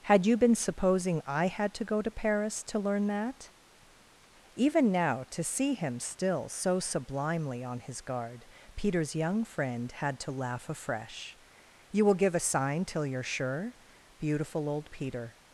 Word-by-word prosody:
Had 205 -2 +7
you 230 +2 +7
been 240 0 +7
supposing 185 -7 +2
I 145 +6 +2
had 205 +3 -1
to 230 - -4
go 215 0 +1
to 225 +1 -3
Paris 215 -1 0
to 220 - -2
learn 205 0 +1
that? 215 +6 -4 1.0
Even 285 -2 +5
now, 170 -7 +2
to 170 - -3
see 270 - +1
him 125 - -4
still 185 +6 -2
so 185 -1 +1
sublimely 140 -3 -2
on 125 -1 -7
his 125 -2 -10
guard, 120 -2 -7 0.3
Peter's 175 -9 0
young 175 +8 +1
friend 125 - -4
had 140 -3 -3
to 150 - -5
laugh 125 -1 -5
afresh. 155 -3 -7 0.5
'You 215 +1 +5
will 205 -1 +8
give 195 -1 +3
a 175 - +3
sign 145 +4 +2
till 155 -5 -3
you're 130 -2 -4
sure? 140 - -3 0.4
Beautiful 150 0 -2
old 150 +1 -4
Peter!' 120 -4 -8
170 Hz, 160 wpm, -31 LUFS, 135-205 Hz, 1.0 s, will